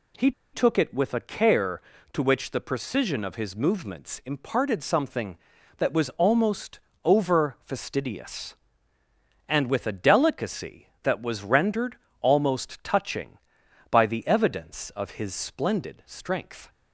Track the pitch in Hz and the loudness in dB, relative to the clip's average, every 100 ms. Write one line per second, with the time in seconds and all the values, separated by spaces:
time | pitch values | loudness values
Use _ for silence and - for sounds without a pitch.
0 | _ - 262 - _ - 240 226 165 127 | _ 0 0 0 _ 2 2 4 0 0
1 | 135 120 - - 226 127 95 87 - - | -2 -4 -6 0 4 4 0 -6 -14 -20
2 | _ - 131 135 - - - 127 - 277 | _ -2 2 2 0 -6 -4 -8 -2 -2
3 | 233 131 98 87 104 98 143 202 117 80 | -2 -2 -4 -6 -6 -2 -2 0 -6 -10
4 | - - - 143 - 233 277 202 - 156 | -12 -14 -10 -10 -2 -2 0 -4 0 -2
5 | 135 127 104 87 _ _ _ _ 147 156 | 0 -6 -6 -10 _ _ _ _ 0 0
6 | 151 - 185 233 220 202 - - _ _ | -2 2 2 4 2 -2 -10 -20 _ _
7 | 156 208 175 170 151 - - 131 - 139 | 4 4 4 2 2 -6 -10 -10 -4 -4
8 | 135 90 - - - - _ _ _ _ | -4 -8 -10 -14 -14 -18 _ _ _ _
9 | _ _ _ _ - 147 127 127 117 95 | _ _ _ _ -2 0 2 0 -2 2
10 | 131 202 285 - 107 - - - _ _ | 4 6 4 0 -8 -6 -12 -14 _ _
11 | 135 104 120 107 101 131 196 220 247 - | -2 -2 -2 -6 2 4 4 -2 -6 -10
12 | _ _ 127 147 143 131 - - - 196 | _ _ 2 4 2 -2 -6 -14 -2 -2
13 | - 104 76 - _ _ _ _ _ 117 | -2 -8 -10 -18 _ _ _ _ _ 4
14 | 110 113 139 214 208 92 80 - - 104 | 4 0 0 2 2 -2 -12 -14 -12 -8
15 | 101 - 104 - - - 156 214 80 - | -10 -6 -8 -8 -12 -4 -2 -2 -6 -16
16 | _ - - 185 - - - _ _ | _ -16 -6 -6 -6 -20 -20 _ _